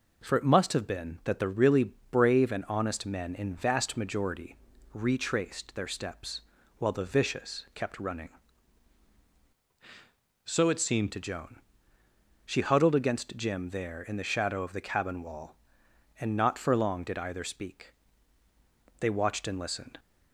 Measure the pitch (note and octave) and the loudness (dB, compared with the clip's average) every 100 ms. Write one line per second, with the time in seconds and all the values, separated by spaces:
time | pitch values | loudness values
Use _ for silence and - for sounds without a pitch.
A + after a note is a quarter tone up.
0 | _ _ - C3 C#3 E3 F3+ C3+ G#2+ F#2 | _ _ 0 2 6 6 6 -2 -2 -6
1 | E2 E2+ - G2+ G2 G2 C3+ C#3+ G#2+ - | -6 -6 -4 0 0 6 6 6 2 -4
2 | - B2+ A#2+ B2+ B2 G2 - G#2+ A2 - | 0 6 6 6 4 0 -2 -2 0 -2
3 | G2+ F#2+ F2 F#2 G2+ F2 B2 C3 - - | -4 -4 -4 -4 -6 -2 0 0 -2 -4
4 | G2+ G#2+ F#2+ E2+ E2+ - - - - G#2+ | -2 -2 -2 -4 -12 -18 -20 -20 -16 -4
5 | A#2 C3 - A#2 F#2 - - - F2+ - | 0 0 0 -2 -2 -10 -12 -10 -8 -6
6 | F#2+ - - - _ _ _ _ A2+ G2+ | -8 -10 -12 -12 _ _ _ _ -2 -2
7 | F2+ C#3 - - - - - - A2 - | 0 2 2 -4 -10 -14 -14 -8 -6 -4
8 | G2 E2+ D#2+ - _ _ _ _ _ _ | -6 -6 -12 -18 _ _ _ _ _ _
9 | _ _ _ _ _ _ _ _ - - | _ _ _ _ _ _ _ _ -20 -20
10 | - _ _ _ - - E3 D#3 - A#2 | -20 _ _ _ -4 2 2 2 0 0
11 | G2+ F#2+ F#2+ F2 D2+ - _ _ _ _ | 0 -4 -8 -8 -10 -20 _ _ _ _
12 | _ _ _ _ - - - C#3 E3 D3 | _ _ _ _ -2 -2 4 6 6 4
13 | C3 A#2+ - A2 A2+ F#2+ F2+ F#2+ F2 E2 | 2 -2 -6 -6 -4 -2 -4 -6 -6 -8
14 | F#2 G#2 F#2 A#2+ G2+ G2 F2+ G2 - G#2 | -6 -6 -2 0 0 0 -4 -6 -2 -2
15 | F#2+ F2+ E2 D2+ D#2+ _ _ _ _ _ | -2 -6 -8 -12 -14 _ _ _ _ _
16 | _ - A2+ G#2+ A2+ - - A#2+ G#2+ F2+ | _ -6 -2 2 2 2 0 2 2 -2
17 | F2 F#2 F2+ F2+ E2+ - F#2+ - - _ | -6 -6 -6 -8 -10 -10 -12 -12 -20 _
18 | _ _ _ _ _ _ _ _ _ _ | _ _ _ _ _ _ _ _ _ _
19 | A#2 G2+ G#2 - - F#2+ E2+ - - - | -2 2 0 0 -6 -6 -6 -8 -10 -20
20 | _ _ _ | _ _ _